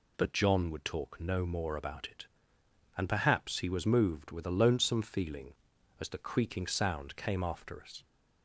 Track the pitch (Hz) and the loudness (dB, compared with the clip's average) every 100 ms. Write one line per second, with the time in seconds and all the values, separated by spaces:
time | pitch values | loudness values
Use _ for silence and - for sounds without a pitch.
0 | _ - 90 - 101 95 87 78 - 82 | _ -2 -2 4 6 6 2 -2 -4 -4
1 | - - 85 92 87 85 82 76 73 78 | -4 -6 -2 0 0 -2 -2 -4 -4 -8
2 | - - - _ _ _ _ _ _ - | -14 -16 -20 _ _ _ _ _ _ -6
3 | 92 104 151 123 - - 90 90 95 120 | -2 2 4 2 0 -4 -2 0 2 4
4 | 101 78 - 82 87 92 117 123 - 117 | 4 0 -8 -8 -2 4 6 6 2 0
5 | 104 - 82 71 65 - _ _ _ _ | -2 -4 -4 -6 -12 -20 _ _ _ _
6 | - - - - 113 - 92 - 101 78 | -10 -8 -2 0 0 -4 -4 0 0 0
7 | 67 - - 95 87 82 - - - - | -8 -6 -2 0 -2 -4 -10 -14 -14 -20
8 | _ _ _ _ | _ _ _ _